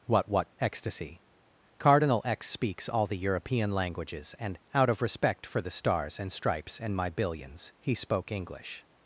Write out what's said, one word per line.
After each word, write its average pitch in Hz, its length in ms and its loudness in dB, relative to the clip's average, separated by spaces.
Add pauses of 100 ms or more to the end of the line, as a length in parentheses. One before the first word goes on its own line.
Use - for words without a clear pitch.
What 110 220 4
what 95 220 2 (100)
ecstasy! - 600 -4 (560)
Cardinal 143 480 6
X 117 220 -2
speaks - 420 -4
all 107 160 2
the 101 120 -4
European 98 540 0
languages 87 680 -4
and, 98 180 -6 (160)
out 131 160 6
of 110 120 0
respect - 440 0
for - 160 -2
the 87 100 -6
Stars 80 480 0
and 95 120 -4
Stripes - 500 -4
and 110 140 -2
my 90 140 0
billions, 80 720 -4
he 135 140 -2
spoke - 380 -2
English. - 520 -8 (220)